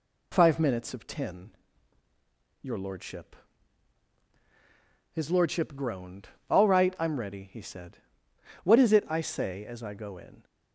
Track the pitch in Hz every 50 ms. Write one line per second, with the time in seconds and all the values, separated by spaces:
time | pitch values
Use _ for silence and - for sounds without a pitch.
0 | _ _ _ _ _ _ - - 170 165 147 135 160 143 120 117 - - - 117
1 | - - - 156 139 98 87 90 92 110 _ _ _ _ _ _ _ _ _ _
2 | _ _ _ _ _ _ _ _ _ _ _ _ - 131 120 98 95 95 95 92
3 | - - - 87 82 _ - - _ _ _ _ _ _ _ _ _ _ _ _
4 | _ _ _ _ _ _ _ _ _ _ _ _ _ _ _ _ _ _ _ _
5 | _ _ _ 165 151 135 175 180 175 160 - - 160 - 143 135 139 120 98 92
6 | 90 92 90 98 - - - _ _ _ 151 180 214 202 190 185 185 180 - -
7 | 165 165 156 131 107 98 98 98 92 92 - 117 107 - - 95 87 87 - _
8 | _ _ _ _ _ _ _ _ _ - - - _ 175 220 269 262 208 214 208
9 | - - 156 165 156 - - - 123 95 90 98 104 107 120 113 117 104 104 98
10 | 107 101 95 87 90 92 98 - _ _ _ _ _ _